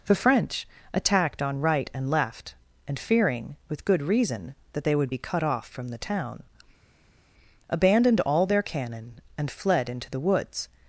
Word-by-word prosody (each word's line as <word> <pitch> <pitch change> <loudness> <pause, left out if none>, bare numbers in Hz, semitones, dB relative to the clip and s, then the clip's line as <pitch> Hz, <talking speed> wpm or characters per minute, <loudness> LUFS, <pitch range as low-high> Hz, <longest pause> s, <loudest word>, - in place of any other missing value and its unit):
The 205 - +6
French, 260 +7 +3 0.3
attacked 175 -8 +2
on 140 0 -2
right 155 -4 +1
and 130 0 -4
left, 140 - -1 0.3
and 140 - -4
fearing, 155 - +1
with 150 -3 -7
good 190 -7 +3
reason, 195 - 0 0.2
that 145 0 -6
they 150 -1 +2
would 140 -3 +1
be 130 0 -5
cut 170 +3 -3
off 130 -8 -1
from 125 -1 -9
the 120 - -9
town, 200 - -5 1.3
abandoned 215 +8 +5
all 160 +7 +3
their 205 +1 +3
cannon 120 - -7 0.2
and 145 -3 -3
fled 180 -10 +1
into 125 0 -7
the 130 - -6
woods. 190 +4 -1
150 Hz, 165 wpm, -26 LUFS, 130-190 Hz, 1.3 s, The